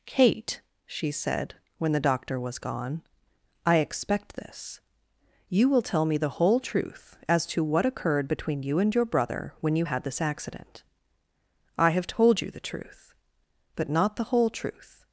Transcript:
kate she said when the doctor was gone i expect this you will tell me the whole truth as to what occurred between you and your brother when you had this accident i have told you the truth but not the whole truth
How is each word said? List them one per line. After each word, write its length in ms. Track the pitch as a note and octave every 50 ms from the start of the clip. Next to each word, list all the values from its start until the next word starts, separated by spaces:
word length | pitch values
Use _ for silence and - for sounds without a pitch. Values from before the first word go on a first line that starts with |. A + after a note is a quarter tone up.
| _
kate 560 | - - - C4 G#3 - G#3+ - - - - _ _ _ _ _
she 260 | - - - - D3
said 440 | D3 - - C#3+ C3 - C#3 - - _ _ _ _
when 140 | _ E3 D#3+
the 80 | D3+ D3+
doctor 400 | D#3 C#3+ C3 B2+ - - C3+ B2+
was 200 | B2 B2 B2 -
gone 420 | - B2 B2 A#2+ A#2+ B2+ D3 E3 _ _ _ _ _ _ _ _ _ _ _ _ _
i 120 | E3+ E3+
expect 580 | D#3+ D3 - - - - - G3+ G#3 - _ -
this 440 | - - - - - - - - - _ _ _ _ _ _ _ _ _ _ _ _ _ _ F3+
you 140 | F#3+ A#3+
will 140 | C4+ C#4+ B3+
tell 240 | A3 - - D#3+ D#3
me 120 | D#3+ D#3
the 120 | D3+ D#3 C#3+
whole 320 | - - E3+ F#3+ A3+ B3+
truth 560 | - - - F#3 - - - - - - - - -
as 180 | - E3+ E3 -
to 160 | - - E3+
what 240 | D#3+ D3+ D3+ E3 G3
occurred 400 | C4 B3+ - - E3+ D3 D3+ C#3+ C#3
between 340 | D#3 - - - D3 C#3 C3+
you 160 | C#3 C#3+ E3+
and 160 | G3+ G#3+ G#3
your 80 | A#3+ A#3+
brother 500 | A#3 - C#3 B2 - - - - - - -
when 160 | - D#3 D#3
you 80 | D#3+
had 220 | E3+ D3+ C#3+ B2+ -
this 180 | C#3 - -
accident 600 | E3 D3+ D3 - - - - - - _ _ - _ _ _ _ _ _ _ _ _ _ _ _ _ _ _ _ _ _ _
i 140 | - E3 E3
have 160 | D#3 F3+ F3+
told 340 | - - - A3+ A#3 A3+ -
you 120 | - -
the 80 | - -
truth 560 | - - - - - - - _ - _ _ _ _ _ _ _ _ _ _ _ _ _ _
but 140 | - - -
not 260 | D3+ E3 G3 G#3+ G#3
the 100 | - A3+
whole 260 | - B3 A#3+ A#3 A3+
truth 540 | - - - - - - - - - _ _ _